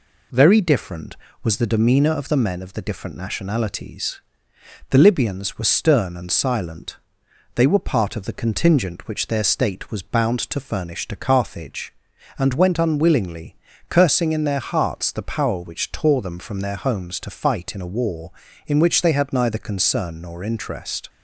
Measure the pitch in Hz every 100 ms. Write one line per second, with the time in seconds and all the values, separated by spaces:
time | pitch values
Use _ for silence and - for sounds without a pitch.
0 | _ _ _ 123 156 220 175 131 - 85
1 | - - - _ 117 101 113 107 117 131
2 | 147 160 - 147 107 90 92 - 95 98
3 | 92 76 92 - 98 110 110 - - 101
4 | - - _ _ _ _ - - - 131
5 | 190 170 113 95 98 - 110 - 160 135
6 | 92 87 87 - 135 120 85 80 - -
7 | _ _ _ _ _ - 135 190 - 127
8 | 101 - - - 113 104 170 151 95 87
9 | - 104 - 110 104 - 113 92 - 104
10 | - 117 113 120 - 143 - 101 87 85
11 | - - - 131 120 87 71 - - _
12 | _ _ - - 135 127 185 170 165 151
13 | 165 143 92 82 87 _ _ - - 175
14 | 180 - 160 156 151 139 - 170 107 -
15 | - - - - 139 92 90 82 - -
16 | 156 139 95 87 - 101 98 98 135 104
17 | 90 - - - 147 107 - 98 90 104
18 | 117 80 82 - - - - 147 170 -
19 | 175 143 143 131 120 107 - 98 - 123
20 | 87 82 85 85 101 113 - 67 - -
21 | - _